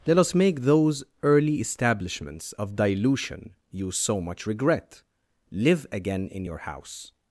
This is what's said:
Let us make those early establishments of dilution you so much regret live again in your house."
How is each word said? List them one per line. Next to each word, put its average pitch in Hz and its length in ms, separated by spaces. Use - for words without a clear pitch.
Let 165 100
us 175 160
make 180 280
those 147 420
early 147 400
establishments 95 920
of 104 220
dilution 104 760
you 92 220
so 104 280
much 87 300
regret 123 560
live 143 400
again 98 380
in 95 160
your 82 260
house." - 440